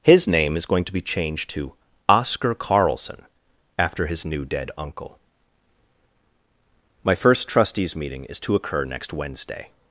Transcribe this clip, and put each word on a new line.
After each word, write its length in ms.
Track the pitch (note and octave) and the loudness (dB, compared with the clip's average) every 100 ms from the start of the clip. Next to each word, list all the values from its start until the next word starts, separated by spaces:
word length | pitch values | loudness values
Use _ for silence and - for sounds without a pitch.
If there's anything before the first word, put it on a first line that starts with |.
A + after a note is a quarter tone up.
His 240 | - F3+ A2+ | 8 8 6
name 300 | E2 D2+ D#2+ | 2 2 -2
is 80 | |
going 180 | - F2+ | 0 -2
to 80 | F2 | 0
be 80 | F2+ | -6
changed 480 | - - D#2+ D#2 - | -4 -4 -4 -6 -8
to 220 | - C#2 _ _ _ - | -8 -8 _ _ _ 4
Oscar 460 | G#2 C3+ - B2 | 4 4 -4 -4
Carlson, 680 | A#2 - G2+ F2 A#1+ - - - _ _ _ _ - | -4 0 2 4 0 -8 -14 -20 _ _ _ _ -2
after 280 | F2 - | -2 0
his 200 | D#2+ E2+ | -4 -4
new 200 | D#2+ D2+ | -4 -6
dead 240 | C#2 D2 C2 - | -4 -6 -6 -10
uncle. 420 | D2+ - - - _ _ _ _ _ _ _ _ _ _ _ _ _ _ _ _ _ _ | -10 -10 -16 -16 _ _ _ _ _ _ _ _ _ _ _ _ _ _ _ _ _ _
My 120 | - | 0
first 320 | - B2 B2 - | 4 4 4 2
trustees' 480 | A#2 G#2+ - F2+ | 2 2 0 -4
meeting 300 | D#2+ C#2+ C2 | -4 -8 -10
is 140 | C2+ - | -12 -8
to 120 | - | -2
occur 320 | G2+ - D2+ | -2 0 -4
next 260 | C2+ B1+ - | -4 -8 -8
Wednesday. 600 | D2+ C#2+ C2+ - - - _ _ | -8 -6 -8 -8 -12 -14 _ _